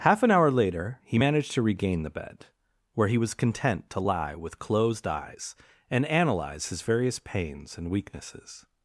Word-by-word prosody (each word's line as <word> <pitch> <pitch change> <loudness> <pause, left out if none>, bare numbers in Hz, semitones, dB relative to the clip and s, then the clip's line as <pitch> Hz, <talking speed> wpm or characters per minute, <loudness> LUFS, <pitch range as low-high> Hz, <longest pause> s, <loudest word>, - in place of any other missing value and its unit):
Half 205 +4 +5
an 245 - +7
hour 170 -6 +7
later 120 -2 0
he 115 - 0
managed 145 +3 +3
to 130 - +1
regain 95 -6 0
the 75 - -10
bed, - - -12 0.5
where - - +3
he 120 - +2
was 115 -1 -1
content 115 -1 -1
to - - -3
lie - - -1
with - - -12
closed 110 +1 0
eyes - - -7 0.3
and 125 +1 +2
analyze 105 - +1
his 85 -3 -6
various 115 +5 +1
pains 75 -6 -8
and 85 +1 -8
weaknesses. 100 +1 -8
115 Hz, 175 wpm, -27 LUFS, 90-130 Hz, 0.5 s, an